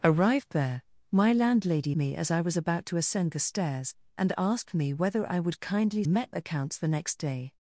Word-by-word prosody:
Arrived 190 - +5
there, 130 -5 -1 0.3
my 200 +3 +6
landlady 205 -12 +3
me 140 -3 0
as 165 - -2
I 165 0 +2
was 175 0 -1
about 170 +1 -1
to 175 - -2
ascend 170 +1 +1
the 150 - -5
stairs, 140 -7 -1 0.2
and 190 0 +1
asked 210 +1 -1
me 145 -4 0
whether 195 +8 0
I 180 0 -1
would 170 -1 -3
'kindly 210 +1 0
met 220 +10 0
accounts' 155 -2 -4
the 165 - -3
next 155 -1 -1
day. 135 -3 -5
170 Hz, 195 wpm, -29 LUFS, 150-200 Hz, 0.3 s, my